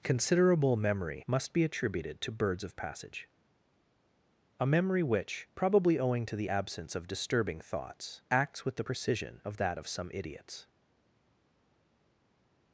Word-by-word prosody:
Considerable 145 0 +5
memory 100 -7 -1
must 130 +1 -1
be 170 - +5
attributed 160 - -3
to - - -3
birds 100 -4 -1
of 95 - -9
passage, - - -9 1.3
a 125 - +2
memory 175 +6 +4
which, - - -1
probably 185 -3 +5
owing 125 -2 +1
to 110 - -6
the 105 -2 -3
absence 95 -4 -4
of 90 -1 -6
disturbing 95 - -1
thoughts, - - -8
acts 135 +2 +2
with 130 - -4
the - - -2
precision 125 -4 -3
of 105 +1 -8
that 85 -4 -1
of 80 - -11
some - - -5
idiots. - - -10
125 Hz, 135 wpm, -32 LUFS, 100-160 Hz, 1.3 s, Considerable